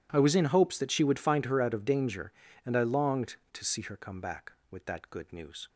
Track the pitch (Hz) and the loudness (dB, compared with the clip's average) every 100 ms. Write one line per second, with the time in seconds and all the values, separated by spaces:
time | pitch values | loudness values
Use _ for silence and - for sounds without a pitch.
0 | _ 147 143 180 147 180 180 - 131 - | _ 4 6 6 4 4 4 0 -4 2
1 | 143 135 - 147 127 135 120 113 101 139 | 2 4 2 0 0 0 0 0 0 0
2 | 127 95 82 _ - - - 120 120 139 | 0 -4 -12 _ -20 -14 -2 0 2 2
3 | 143 135 113 - _ - - - - 101 | 2 0 -4 -10 _ -10 -6 -6 -8 -14
4 | - 92 92 80 - _ _ - - 85 | -12 -10 -8 -10 -14 _ _ -14 -10 -10
5 | - - 82 87 76 - - | -10 -12 -12 -12 -12 -14 -18